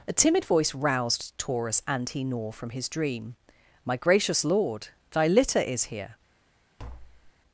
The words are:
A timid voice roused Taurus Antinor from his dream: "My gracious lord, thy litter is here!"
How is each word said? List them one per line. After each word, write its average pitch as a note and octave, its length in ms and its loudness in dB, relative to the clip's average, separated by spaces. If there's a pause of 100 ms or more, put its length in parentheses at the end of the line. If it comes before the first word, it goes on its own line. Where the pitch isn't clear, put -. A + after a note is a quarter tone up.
A F3 60 -6
timid E4 320 4
voice D#3+ 280 2
roused C3 640 -2
Taurus A#2 500 -4
Antinor B2+ 680 -4
from A#2+ 160 -10
his B2+ 180 -8
dream: B2 460 -4 (480)
"My B2 140 -2
gracious F#3 480 4
lord, D3+ 420 0 (240)
thy D#3+ 160 2
litter A3+ 320 6
is - 240 -2
here!" G#2 320 -10 (1400)